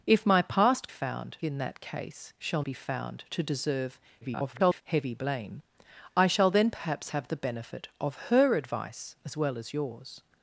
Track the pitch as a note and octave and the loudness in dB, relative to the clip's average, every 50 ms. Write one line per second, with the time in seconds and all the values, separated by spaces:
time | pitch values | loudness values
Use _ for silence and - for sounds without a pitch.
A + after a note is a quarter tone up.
0 | _ - A3 G#3 - G#3 F#3+ F3+ F3 - - G3 G3+ A#3+ C4 - - - - - | _ 6 4 6 6 4 4 4 4 2 2 4 6 6 4 2 -4 -14 -8 -6
1 | C#3+ B2+ B2 A#2+ A#2+ A#2+ - - - D#3 C#3+ C#3 C3+ - - - - - - - | -6 -4 -4 -6 -8 -10 -8 -6 -6 -4 -4 -4 -4 -6 -6 -10 -12 -8 -8 -8
2 | - - - - - - _ _ - - - D#3 C#3+ C#3 C3 - - - C3+ B2 | -8 -8 -12 -16 -18 -20 _ _ -8 -4 -2 -2 -2 -2 -6 -8 -6 -6 -4 -4
3 | A#2+ A#2+ A2 - - _ - - D#3 C#3+ D3 B2+ - D3+ C#3 C3+ C3 C3 - _ | -4 -6 -8 -10 -12 _ -4 -4 -2 -2 -2 -2 0 -2 0 0 -2 -6 -8 _
4 | _ _ _ _ - B2+ A#2 - C#3+ C3 - - F#3+ F3+ E3+ - _ - - D3+ | _ _ _ _ -8 -8 -4 -4 -4 -6 0 4 4 4 4 2 _ 0 0 0
5 | C#3 C3 A#2 A#2+ C3 C#3+ C#3 B2 G#2+ - - C#3 - _ _ _ - _ - - | 0 0 -6 -4 -4 -4 -2 -4 -6 -10 -12 -14 -16 _ _ _ -20 _ -20 -20
6 | - - _ F3+ F#3 F3+ - - G3 F#3+ F3+ G#3 G#3+ A#3 - - - E3+ D3 - | -20 -2 _ 4 4 4 6 4 4 6 6 6 4 4 0 -4 -6 -6 -6 -6
7 | - - - D3 C3+ _ D#3+ C#3 - B2+ A#2 A#2 A2+ - - - - - _ _ | -6 -4 -4 -4 -4 _ -6 -4 -4 -6 -6 -6 -10 -10 -12 -12 -12 -14 _ _
8 | - D3 - - - - A#3+ B3+ C#4 C#4 A3 D#3 B2+ - A#2+ A2 G#2+ G#2+ - - | -6 -6 -6 -8 -2 2 4 4 6 4 2 0 -2 -4 -6 -6 -6 -8 -12 -14
9 | - - - _ _ C#3+ - D3+ D#3 C#3+ B2+ A#2 A2+ - - D3 D3 B2+ A2 A#2+ | -16 -16 -18 _ _ -10 -4 -2 -2 -2 -2 -4 -8 -6 -4 -4 -4 -4 -8 -12
10 | C3 - - - _ _ _ _ | -16 -18 -18 -20 _ _ _ _